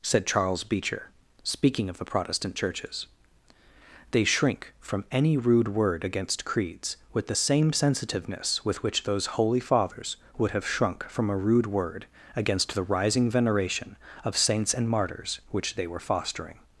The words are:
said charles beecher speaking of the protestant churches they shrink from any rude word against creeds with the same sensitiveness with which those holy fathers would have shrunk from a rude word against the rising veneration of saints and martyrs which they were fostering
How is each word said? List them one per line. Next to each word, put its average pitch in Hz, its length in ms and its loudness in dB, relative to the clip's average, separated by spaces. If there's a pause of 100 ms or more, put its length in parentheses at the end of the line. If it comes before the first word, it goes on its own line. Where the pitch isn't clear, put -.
said 101 220 2
charles 92 380 2
beecher - 480 -4 (320)
speaking 127 440 0
of 90 120 -10
the - 100 -8
protestant 90 460 -2
churches - 540 -6 (1040)
they 113 120 4
shrink - 560 0
from - 320 -4
any 151 240 4
rude 120 320 4
word 101 380 0
against 95 400 -4
creeds - 500 -4 (160)
with 107 160 -2
the 104 80 -2
same 151 380 4
sensitiveness - 920 -2
with 104 200 -2
which - 180 -2
those 101 320 -2
holy 113 240 2
fathers - 580 0 (220)
would 107 140 2
have 101 160 -2
shrunk - 420 -2
from 110 200 0
a 101 80 0
rude 113 280 4
word 98 400 -2 (300)
against 101 400 0
the 95 80 0
rising 104 440 2
veneration 110 680 0 (280)
of 107 140 -2
saints 107 340 2
and 117 200 0
martyrs 95 580 -2
which - 280 -4
they 90 100 -4
were 85 140 -8
fostering - 580 -4 (220)